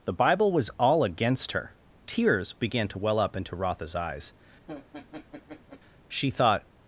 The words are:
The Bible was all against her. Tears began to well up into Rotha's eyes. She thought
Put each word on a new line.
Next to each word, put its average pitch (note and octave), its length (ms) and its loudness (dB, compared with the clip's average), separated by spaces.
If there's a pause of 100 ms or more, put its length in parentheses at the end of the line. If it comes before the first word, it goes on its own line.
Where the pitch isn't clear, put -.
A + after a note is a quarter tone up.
The G2+ 80 -2
Bible F#3 380 4
was D#3 180 2 (100)
all D#3 240 6
against A#2 480 -2
her. - 240 -6 (300)
Tears D3+ 480 0
began A2+ 360 -2
to - 100 -8
well G#2+ 200 2
up G2 160 0
into G2 200 -6
Rotha's F2 400 -4
eyes. D#2+ 380 -6 (1700)
She - 220 -2
thought A2+ 360 2 (220)